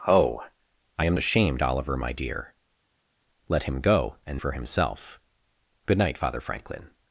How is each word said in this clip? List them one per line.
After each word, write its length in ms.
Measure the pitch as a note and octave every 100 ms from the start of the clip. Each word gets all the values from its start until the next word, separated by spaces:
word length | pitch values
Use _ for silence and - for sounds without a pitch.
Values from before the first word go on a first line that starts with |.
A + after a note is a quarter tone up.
| -
"Oh! 360 | F#2+ C2 A#1 - _ _ _ _ -
I 80 |
am 120 | E2 F2
ashamed, 440 | - A2+ F#2+ C2
Oliver, 340 | C2 C2 C#2 C2
my 160 | A#1+
dear. 420 | C2 B1 - - _ _ _ _ _ _ _ _ _ _
Let 160 | D#2+
him 160 | - C2
go 360 | G2+ G2+ A1+ - -
and 160 |
for 160 | C2+ C#2+
himself. 680 | C2 A#1+ - C2 G1+ - - _ _ _ _ _ _
Good 120 | - G2
night, 200 | F2+ -
Father 220 | C2 A#1+
Franklin." 500 | - - - - - _ _